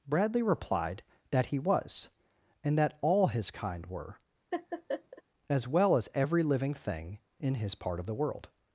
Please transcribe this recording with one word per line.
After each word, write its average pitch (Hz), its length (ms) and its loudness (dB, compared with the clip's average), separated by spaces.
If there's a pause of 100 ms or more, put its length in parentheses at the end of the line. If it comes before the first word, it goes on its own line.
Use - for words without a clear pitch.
Bradley 214 340 2
replied 98 640 0 (280)
that 127 160 4
he 139 120 -2
was - 500 0 (540)
and 147 140 2
that 151 240 2
all 180 260 4
his 110 240 -2
kind 87 340 -6
were, 90 340 -10 (1300)
as 131 180 0
well 175 280 4
as 113 180 0
every 156 300 2
living 139 300 0
thing 87 460 -8 (200)
in 135 160 0
his 107 200 -2
part 87 240 -4
of 90 60 -6
the 107 100 -4
world. 135 340 -4 (240)